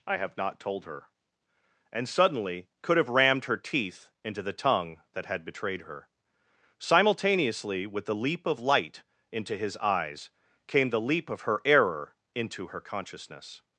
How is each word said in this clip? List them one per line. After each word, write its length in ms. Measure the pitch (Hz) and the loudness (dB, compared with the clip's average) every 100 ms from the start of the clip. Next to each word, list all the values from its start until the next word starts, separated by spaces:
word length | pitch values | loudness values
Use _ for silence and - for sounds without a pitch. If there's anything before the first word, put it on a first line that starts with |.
I 120 | - 95 | -6 -4
have 180 | 95 - | -4 -2
not 220 | 98 - | -4 -2
told 260 | 101 98 | -6 -6
her" 220 | 90 71 - _ _ _ _ _ _ _ _ | -6 -12 -14 _ _ _ _ _ _ _ _
And 160 | 110 123 | -6 -2
suddenly 600 | - 185 139 95 90 - _ | 4 4 4 -2 -4 -8 _
could 160 | - 165 | 2 4
have 120 | 123 | 6
rammed 360 | 127 135 135 | 6 6 4
her 120 | 127 110 | 0 -4
teeth 520 | - - 95 - - _ | -2 -2 -2 -8 -20 _
into 180 | 113 101 | -8 -6
the 120 | 98 | -6
tongue 480 | - 139 107 85 80 _ | 0 2 2 0 -10 _
that 120 | 95 | -10
had 180 | 87 92 | -6 -6
betrayed 380 | 82 - 104 92 | -6 -6 -6 -6
her. 260 | - 71 _ _ _ _ _ _ _ _ | -10 -14 _ _ _ _ _ _ _ _
Simultaneously 1040 | - 165 208 202 196 190 131 107 107 95 | 4 6 6 4 2 2 0 -2 -4 -4
with 200 | 101 101 | -2 -4
the 100 | 101 | -2
leap 300 | 107 127 170 | 0 0 -2
of 160 | 175 135 | -4 -2
light 440 | 123 139 80 - _ _ _ | 2 2 0 -14 _ _ _
into 260 | 113 104 101 | -8 -6 -4
his 180 | 104 90 | -4 -2
eyes 520 | 107 92 78 73 - _ _ _ - | 0 0 -2 -10 -18 _ _ _ -2
came 220 | 143 131 | 0 2
the 120 | 113 | 0
leap 280 | 117 165 - | 0 -2 -4
of 120 | 107 | -8
her 200 | - 104 135 | -2 -2 4
error 500 | 147 101 78 73 _ _ 123 | 6 6 0 -10 _ _ -6
into 320 | 113 - 90 | -6 -8 -10
her 120 | 90 | -10
consciousness. 840 | - 104 87 - - 69 - - _ | -8 -8 -8 -14 -16 -16 -18 -20 _